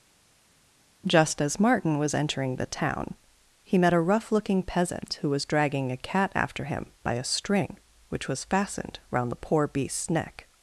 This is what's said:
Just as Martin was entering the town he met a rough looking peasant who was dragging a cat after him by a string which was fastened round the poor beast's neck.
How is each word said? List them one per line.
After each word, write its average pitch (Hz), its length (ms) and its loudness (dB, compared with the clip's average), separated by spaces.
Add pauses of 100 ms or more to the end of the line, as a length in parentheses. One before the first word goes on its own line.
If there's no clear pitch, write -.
(1080)
Just 160 340 4
as 147 180 -2
Martin 196 400 2
was 147 160 0
entering 135 420 -2
the 120 100 -4
town - 480 -4 (520)
he 185 120 4
met 175 160 6
a 175 40 4
rough 196 320 2
looking 208 320 2
peasant - 580 -2
who 151 100 0
was 143 160 -2
dragging 143 440 0
a 127 60 -4
cat 190 380 -2
after - 300 -2
him - 260 -6 (100)
by - 120 0
a 123 100 -2
string - 560 -2 (300)
which - 180 -6
was 135 160 -4
fastened - 560 -2 (100)
round 123 220 -2
the - 60 -6
poor 151 300 0
beast's - 420 -4
neck. - 380 -4 (140)